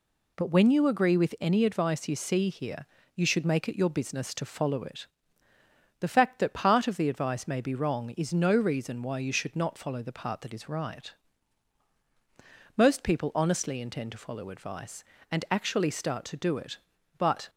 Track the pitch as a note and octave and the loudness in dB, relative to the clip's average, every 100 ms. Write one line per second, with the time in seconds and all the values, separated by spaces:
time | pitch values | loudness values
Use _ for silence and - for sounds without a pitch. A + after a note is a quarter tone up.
0 | _ _ _ - F3 E3+ A3 D4 D4 G3 | _ _ _ -6 4 6 8 8 4 4
1 | F3+ F3 E3 - D#3+ G3 A3+ G3 E3 D#3 | 4 6 4 2 2 4 4 2 0 0
2 | - C#3+ - F#3 G3 - A#2+ - - _ | -2 -6 0 0 0 -4 -8 -8 -12 _
3 | _ - F3 E3+ D#3+ D#3+ - - F#3 D3+ | _ -2 0 2 2 0 0 0 0 0
4 | B2+ C3+ B2+ - C3+ - D3 C3+ - - | -4 -6 -6 -8 -10 -2 -2 -2 -6 -14
5 | - _ _ _ _ _ _ _ _ _ | -18 _ _ _ _ _ _ _ _ _
6 | F3 - B3+ - F3+ - F#3+ A#3 A#3+ F3+ | 2 4 4 2 -4 2 4 4 2 0
7 | D3+ C3 C3 B2 - C3 B2+ B2+ D3+ B2 | -2 0 -4 -4 -4 -4 -4 -4 -2 -4
8 | A#2 D3 D#3 F3 F3 A3 G3+ C#3 B2 A#2+ | -6 -6 -2 2 4 4 2 -2 -4 -8
9 | B2 C3+ C3 - D3 D#3+ E3 - D3 B2+ | -6 -4 -2 -4 -4 -2 -2 -4 -8 -6
10 | A#2+ - B2 - B2 A2 - D#3 C#3 - | -8 -8 -8 -8 -8 -12 -8 -6 -6 -10
11 | - _ _ _ _ _ _ _ _ _ | -16 _ _ _ _ _ _ _ _ _
12 | _ _ _ - - - - - B3 C#4 | _ _ _ -20 -20 -20 -8 6 6 6
13 | - E3 D3 - D#3+ F3 - C3 A#2+ B2 | 0 0 0 2 2 2 -2 -6 -6 -6
14 | A2+ A2 - A2+ F#2+ F#2 G2+ F#2 F#2 - | -8 -10 -10 -10 -10 -10 -10 -10 -10 -16
15 | _ _ _ E3 - G3 - A3+ E3+ - | _ _ _ -6 -2 -2 0 0 0 -2
16 | D#3+ A#2+ - D3 F3+ C#3 - - _ _ | -4 -4 -8 -4 -2 -4 -6 -16 _ _
17 | _ _ E3+ - - | _ _ 0 0 -6